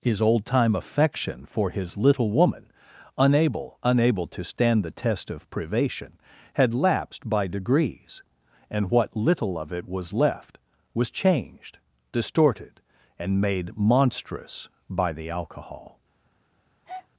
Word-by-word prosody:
His 115 -5 0
old 110 0 +3
time 120 -4 +3
affection 145 - -1
for 100 +5 -2
his 90 -1 -6
"little 120 0 +3
woman," 170 +11 +2 0.5
unable 140 0 +3
unable 120 -6 +3
to 90 - -9
stand 115 +3 +2
the 85 - -6
test - - -3
of - - -9
privation, - - -3 0.4
had 125 -4 +4
lapsed 145 -3 0
by 105 -2 +1
degrees, 115 - -2 0.4
and 105 -3 -2
what 120 -1 +2
little 110 - 0
of 75 -1 -9
it 90 0 -6
was 90 -1 -6
left - - 0 0.4
was 120 +1 0
changed, 180 - -1 0.3
distorted, 125 - +1 0.4
and 95 +3 0
made 95 -3 -2
monstrous 120 +5 0 0.2
by 90 -3 -1
the 80 +1 -10
alcohol. 85 0 -10
110 Hz, 125 wpm, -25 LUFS, 95-125 Hz, 0.5 s, had